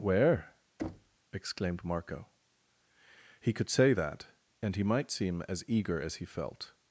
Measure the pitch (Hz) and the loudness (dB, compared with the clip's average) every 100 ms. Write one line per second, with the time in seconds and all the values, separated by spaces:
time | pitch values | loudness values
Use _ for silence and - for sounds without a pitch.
0 | 101 95 147 120 - _ _ _ - - | 4 6 6 4 -2 _ _ _ -8 -8
1 | _ _ _ 98 - - 92 87 87 85 | _ _ _ -10 -10 -4 -4 -2 -2 -4
2 | - 71 - _ _ _ _ _ _ _ | -4 -12 -12 _ _ _ _ _ _ _
3 | - - - _ 120 110 113 - 135 101 | -20 -20 -20 _ -2 0 0 6 6 4
4 | 76 - - _ _ _ 107 95 101 123 | 0 -6 -16 _ _ _ -4 0 0 0
5 | 147 - 95 85 - 90 - 113 95 82 | -2 -2 -2 -2 -4 -8 0 0 0 -2
6 | 76 - 85 - 76 - - _ _ | -4 -8 -10 -8 -8 -10 -18 _ _